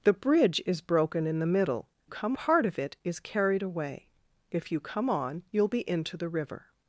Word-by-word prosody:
"The 205 -2 +6
bridge 265 - +4
is 180 -3 -1
broken 160 -1 +2
in 160 0 -1
the 165 +2 +1
middle, 195 0 +1 0.2
come 215 +5 -3
part 320 -2 +4
of 180 - -5
it 140 - -4
is 175 -2 -4
carried 195 -1 +1
away; 165 -7 -6 0.4
if 170 0 -4
you 160 - 0
come 210 - -3
on 170 - -2
you'll 210 -1 +4
be 240 +2 -1
into 170 0 -2
the 170 -1 -5
river." 160 -4 -6
175 Hz, 200 wpm, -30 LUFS, 160-205 Hz, 0.4 s, The